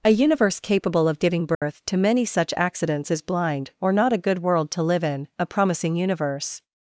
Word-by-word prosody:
A 215 - +5
universe 220 - +4
capable 190 -5 +1
of 155 -2 -1
giving 175 -1 +1
birth 150 -2 -4
to 195 - -2
many 220 +6 +3
such 175 -6 -1
accidents 165 -3 -1
is 165 -2 0
blind 155 -5 -3
or 190 0 +1
not 215 +6 +3
a 225 - +3
good 190 0 -1
world 170 -4 0
to 175 - -2
live 175 +1 +1
in, 145 -2 -3
a 175 - -1
promising 175 -3 0
universe. 155 -6 -3
175 Hz, 200 wpm, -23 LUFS, 160-195 Hz, -, A